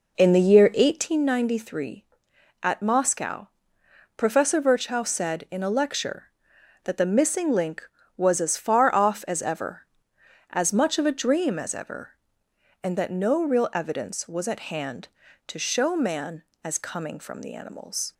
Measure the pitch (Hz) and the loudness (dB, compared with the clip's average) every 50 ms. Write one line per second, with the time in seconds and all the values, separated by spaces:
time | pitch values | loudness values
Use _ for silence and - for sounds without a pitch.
0 | _ _ _ - 185 180 180 185 185 190 202 208 208 196 208 - 240 285 320 - | _ _ _ 4 6 8 8 6 8 10 10 10 10 8 6 4 2 2 2 -2
1 | - - 330 302 285 269 254 247 240 233 233 220 220 - - 156 139 127 - 202 | -4 -2 0 0 0 0 0 0 0 -2 -2 -4 -6 -8 -8 -8 -8 -8 -12 -16
2 | _ _ _ _ _ _ _ _ _ _ _ _ - 180 - - 202 214 233 262 | _ _ _ _ _ _ _ _ _ _ _ _ -4 -4 -2 -2 0 0 2 2
3 | 254 - - - 151 85 - - 202 _ _ _ _ _ _ _ _ _ _ - | 2 0 -4 -4 -6 -8 -8 -10 -14 _ _ _ _ _ _ _ _ _ _ -20
4 | _ _ _ - - 220 220 269 285 - - 320 277 262 254 240 - - 247 240 | _ _ _ -2 -2 2 4 4 4 4 0 2 4 2 2 2 0 -4 -4 -4
5 | 226 - - - 180 165 160 170 - _ - 185 190 196 214 262 285 285 - - | -4 -4 -4 -4 -2 -4 -4 -6 -8 _ -8 -4 -4 -2 0 0 -2 -2 -4 -6
6 | - - - - - _ _ _ _ _ _ _ _ _ _ _ _ - 175 - | -6 -6 -8 -10 -16 _ _ _ _ _ _ _ _ _ _ _ _ -8 0 0
7 | 180 180 196 247 302 294 - 370 349 320 247 185 170 160 160 - - - _ _ | 0 2 4 2 2 2 0 -2 0 0 2 0 0 -2 -6 -12 -16 -20 _ _
8 | _ _ _ - 180 185 175 - 170 156 - - - - 220 233 262 262 - 196 | _ _ _ 0 2 2 2 2 0 -2 -4 -4 0 2 4 4 4 4 4 4
9 | 202 208 208 208 - - 180 165 - - 160 - 101 - 180 - _ _ _ _ | 2 2 0 -2 -8 -6 -6 -4 -4 -6 -6 -6 -8 -10 -10 -14 _ _ _ _
10 | _ _ _ _ _ _ _ _ _ _ - 180 196 - 208 214 294 311 - - | _ _ _ _ _ _ _ _ _ _ -4 -2 -2 0 2 2 2 2 2 0
11 | 294 302 285 - - 233 277 339 370 294 185 156 - - - - - - - - | 0 0 -2 0 0 0 2 2 0 -2 -2 -4 -6 -8 -8 -8 -10 -10 -12 -14
12 | - - _ _ _ _ _ _ _ _ _ _ _ _ _ _ - 185 180 180 | -14 -16 _ _ _ _ _ _ _ _ _ _ _ _ _ _ -6 -4 -2 -2
13 | 180 - 180 185 190 220 277 330 339 294 254 240 240 - - 175 160 156 156 143 | -4 -2 -2 -2 0 0 0 0 0 0 2 2 0 0 -2 -6 -6 -4 -6 -6
14 | 117 92 - - - - 170 175 180 226 214 - - - 170 156 143 139 120 - | -6 -6 -8 -10 -10 -6 -6 -6 -4 -4 -6 -8 -10 -10 -8 -6 -6 -8 -8 -12
15 | - _ _ _ _ - - _ _ - - 247 - - - 247 254 320 359 339 | -16 _ _ _ _ -20 -20 _ _ -16 -10 -8 -4 -2 0 0 0 0 0 0
16 | 254 185 160 147 139 165 165 156 _ _ _ _ - 165 - - - - - 175 | -2 -2 -2 -4 -6 -8 -10 -14 _ _ _ _ -10 -8 -8 -6 -8 -8 -8 -8
17 | 165 175 - - - - - - - - - - - - - - - - - - | -8 -8 -10 -12 -14 -14 -14 -12 -12 -12 -12 -14 -14 -14 -16 -16 -16 -10 -8 -8
18 | - - _ | -8 -6 _